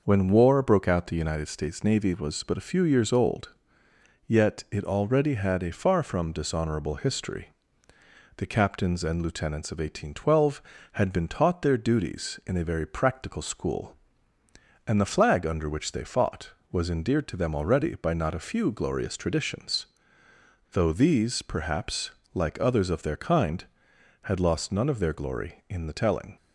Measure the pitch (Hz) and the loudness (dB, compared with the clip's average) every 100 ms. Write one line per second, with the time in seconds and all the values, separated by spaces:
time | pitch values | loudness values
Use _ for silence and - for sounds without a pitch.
0 | - 101 92 107 127 139 127 101 - 87 | 4 4 6 8 8 6 4 4 6 2
1 | - 85 80 78 76 - 76 - 104 110 | 2 -2 -2 -2 -6 -6 -6 -2 2 2
2 | 95 85 73 - - - - 180 175 131 | 2 0 -4 -6 -4 -6 -2 0 4 4
3 | 107 123 110 - - _ _ _ _ _ | 4 2 2 0 -10 _ _ _ _ _
4 | _ _ - 113 107 - - 101 87 101 | _ _ 2 4 4 0 -6 -6 0 0
5 | 101 131 151 120 98 92 90 - 185 185 | 2 0 0 0 0 0 -2 0 2 2
6 | - 92 82 80 76 82 80 78 76 73 | 0 -2 -2 -4 -4 -2 -2 -2 -4 -2
7 | 139 - - - - _ _ _ _ _ | -4 -4 -8 -10 -12 _ _ _ _ _
8 | - - _ - 101 113 101 - 92 87 | -20 -20 _ -10 -2 2 2 2 -2 0
9 | 82 85 82 - 80 76 - 78 78 - | -2 -2 -4 -4 -4 -4 -8 -6 -6 -6
10 | 76 - - 156 147 143 - - - - | -12 -4 2 4 2 -2 -18 -20 -12 -2
11 | 98 90 82 - 160 175 143 127 117 117 | 0 0 -2 2 2 4 2 2 2 2
12 | 85 - - - - 90 82 80 78 - | 0 -4 -10 -10 -4 -2 0 -2 -4 0
13 | 131 - - - - - 85 50 - - | 0 0 -10 -10 -10 -6 -4 -4 -8 -18
14 | _ _ _ _ _ - _ _ - 104 | _ _ _ _ _ -20 _ _ 0 2
15 | 101 - 240 131 80 80 76 76 - - | 2 4 4 4 0 -4 -4 -4 -6 -8
16 | - 127 117 - - _ _ 92 85 82 | -4 0 0 -2 -18 _ _ -2 0 -2
17 | 82 147 - 87 82 76 76 135 147 - | 0 0 -2 -4 -2 0 0 2 0 -2
18 | 82 82 80 80 - 226 190 107 69 67 | -2 0 -2 -4 -6 -2 -2 -2 -4 -2
19 | 60 - 95 156 - - - - - _ | -4 -6 -4 -2 -4 -8 -6 -6 -6 _
20 | _ _ - - _ _ _ 98 82 80 | _ _ -20 -20 _ _ _ 2 2 4
21 | 147 135 113 - - 78 76 78 - - | 4 4 0 -4 -6 -6 -2 -4 -4 -8
22 | - - _ - 82 - 120 123 92 82 | -8 -14 _ -4 -4 0 0 2 0 -2
23 | 80 76 - 170 87 80 - _ _ _ | -4 -6 0 2 2 -4 -10 _ _ _
24 | _ _ - 92 87 80 - 95 143 120 | _ _ -4 2 2 2 -2 -2 0 0
25 | 82 71 69 62 67 - _ 92 80 - | -2 -2 -6 -6 -8 -12 _ -8 -6 -2
26 | 113 71 95 - _ | 0 0 -6 -20 _